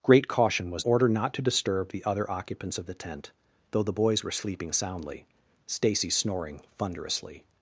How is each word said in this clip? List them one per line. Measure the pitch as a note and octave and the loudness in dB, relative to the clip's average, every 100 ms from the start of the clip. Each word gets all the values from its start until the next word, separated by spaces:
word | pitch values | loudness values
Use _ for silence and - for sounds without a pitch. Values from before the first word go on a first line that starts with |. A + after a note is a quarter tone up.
Great | - C3 C3 | 10 8 8
caution | - A2 - F2+ | 2 2 2 -4
was | E2+ | -2
order | A#2+ A#2+ B2 | 2 4 4
not | A2 B2 | 4 0
to | - | 0
disturb | B2+ - - F#2+ F#2 | 0 0 0 -2 -2
the | F#2+ | -4
other | G#2+ G2+ G#2 | -2 -2 -2
occupants | F#2 - - F#2+ F#2 | -6 -6 -8 -6 -8
of | F2+ | -8
the | |
tent, | F2+ F2 D2 - _ _ _ _ | -10 -10 -12 -14 _ _ _ _
though | G#2+ | 0
the | G#2 | 0
boys | G2+ A2 G#2+ | 2 2 2
were | F#2+ | -2
sleeping | - G#2 F#2 E2 | -6 -6 -6 -4
soundly, | - F#2+ F2+ C#2+ C2+ _ _ _ _ - | -4 -4 -6 -8 -12 _ _ _ _ -12
Stacy | - A2+ G2 F2 | 0 0 0 -2
snoring | - A2 F#2 D#2 D2 - - | -2 -2 -4 -6 -10 -18 -6
thunderously. | G2+ E2+ D2+ - - D#2+ _ _ | -6 -4 -6 -8 -8 -18 _ _